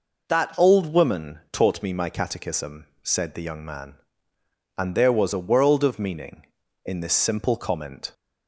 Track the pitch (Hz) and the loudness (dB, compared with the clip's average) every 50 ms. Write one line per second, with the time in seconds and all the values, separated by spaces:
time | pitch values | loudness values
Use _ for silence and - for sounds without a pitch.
0 | _ _ _ _ _ _ 160 165 151 - - - 175 185 196 196 170 156 156 175 | _ _ _ _ _ _ 0 0 0 -2 2 6 8 8 8 6 4 2 4 4
1 | 165 131 101 85 76 73 76 - _ _ - - 113 104 - - - 95 92 90 | 4 4 2 -2 -6 -10 -14 -16 _ _ 0 4 4 4 4 0 -4 -4 -2 -2
2 | 87 85 - - 92 - - - - 85 80 - - 76 73 76 76 _ _ _ | -4 -4 -2 -4 -4 -4 -6 -10 -8 -6 -6 -6 -6 -8 -12 -14 -20 _ _ _
3 | _ - - - 87 82 - 87 85 82 80 78 78 78 76 71 69 71 73 _ | _ -4 -2 -2 -2 -4 -6 -8 -8 -8 -8 -8 -10 -10 -10 -12 -12 -14 -18 _
4 | _ _ _ _ _ _ _ _ _ _ _ _ _ _ _ - 95 92 90 107 | _ _ _ _ _ _ _ _ _ _ _ _ _ _ _ -6 -6 -2 0 2
5 | 123 131 123 110 101 90 104 92 90 90 120 127 139 143 147 139 143 135 - - | 2 2 4 2 0 0 -2 -4 -2 0 2 4 4 4 4 4 2 0 0 -2
6 | 104 95 87 78 69 50 - - _ _ _ _ _ _ _ _ _ - 95 87 | -6 -6 -6 -8 -12 -14 -16 -20 _ _ _ _ _ _ _ _ _ -6 -6 -6
7 | 82 85 - - - - 107 104 - 127 117 - - - 90 78 76 69 67 60 | -2 -2 -2 0 0 -2 -2 -2 -2 -2 -2 -2 -2 -4 -4 -4 -6 -12 -12 -12
8 | - - _ _ _ _ _ _ _ | -14 -16 _ _ _ _ _ _ _